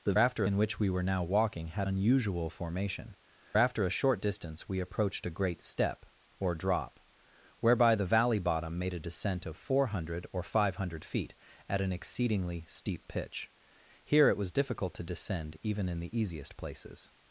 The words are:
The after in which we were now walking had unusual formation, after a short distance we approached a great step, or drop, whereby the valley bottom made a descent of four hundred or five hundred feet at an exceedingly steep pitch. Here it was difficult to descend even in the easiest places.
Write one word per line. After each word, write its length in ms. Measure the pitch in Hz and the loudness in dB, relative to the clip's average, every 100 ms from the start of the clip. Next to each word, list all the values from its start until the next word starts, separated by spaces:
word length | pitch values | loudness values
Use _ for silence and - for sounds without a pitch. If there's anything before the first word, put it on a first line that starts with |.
The 100 | - 98 | 2 2
after 260 | 123 - | 2 2
in 120 | 101 98 | 0 2
which 240 | 107 - | 0 2
we 100 | 101 | 0
were 140 | 92 | 2
now 180 | 90 95 | 0 0
walking 460 | 87 101 113 - 82 | 2 2 2 -2 -6
had 200 | 92 | -2
unusual 680 | 98 95 101 131 107 87 82 | 0 2 4 4 2 -2 -4
formation, 640 | - 85 87 98 - - - _ _ - 107 | -4 -4 -2 -4 -6 -12 -18 _ _ -2 2
after 260 | 123 - | 2 2
a 60 | 92 | 0
short 320 | - 135 104 | 2 2 2
distance 480 | 104 - 82 80 - | 0 -2 -6 -8 -4
we 100 | 92 | -4
approached 460 | 90 - 104 - 90 | -2 0 0 0 -6
a 100 | 82 | 0
great 240 | 92 85 | -2 0
step, 460 | - - 98 - - _ _ _ | -4 0 -2 -2 -16 _ _ _
or 160 | 92 85 | -2 0
drop, 460 | 92 87 60 - _ _ _ - - _ | 2 0 -2 -14 _ _ _ -20 -20 _
whereby 360 | 113 117 117 110 | 4 6 6 6
the 100 | 92 | 4
valley 340 | 110 123 110 | 4 4 2
bottom 380 | 87 80 80 87 | 2 0 0 -2
made 160 | 90 | -2
a 60 | 87 | -2
descent 460 | 82 - 104 90 - | -2 -2 0 -2 -4
of 120 | 78 | -10
four 300 | - 135 131 | 0 0 2
hundred 380 | 101 82 85 - | -2 -2 -4 -4
or 100 | 92 | -6
five 360 | - 110 104 92 | 0 2 2 0
hundred 260 | 92 82 | -4 -4
feet 300 | - 110 82 - - - - | -4 -4 -4 -10 -20 -20 -4
at 140 | 98 | 0
an 100 | 95 | 0
exceedingly 720 | 90 - - 120 104 90 85 82 | -2 -2 -2 0 0 0 -4 -4
steep 440 | - - 87 - | -4 -4 -6 -4
pitch. 420 | 98 73 - - _ _ - - - - | -6 -6 -10 -12 _ _ -20 -20 -20 0
Here 240 | 151 135 | 4 4
it 80 | 98 | 4
was 160 | 95 | 0
difficult 400 | - 139 - 92 | 0 -2 -2 -4
to 160 | - 87 | -4 -4
descend 480 | 90 - 90 78 - | -4 -2 -4 -4 -6
even 280 | 107 104 92 | -4 -2 -2
in 100 | 85 | -2
the 180 | 85 117 | -2 -2
easiest 380 | 101 80 71 - | -2 -2 -8 -8
places. 560 | 78 71 - - - _ _ | -8 -8 -8 -10 -12 _ _